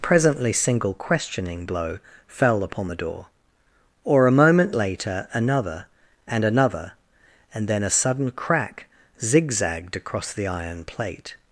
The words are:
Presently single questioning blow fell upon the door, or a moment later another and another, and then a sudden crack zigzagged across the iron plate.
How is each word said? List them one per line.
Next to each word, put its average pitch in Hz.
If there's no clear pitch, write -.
Presently 143
single 107
questioning 87
blow 85
fell 117
upon 90
the 87
door, 85
or 135
a 127
moment 165
later 95
another 117
and 113
another, 107
and 107
then 104
a 98
sudden 131
crack -
zigzagged 104
across -
the 101
iron 85
plate. -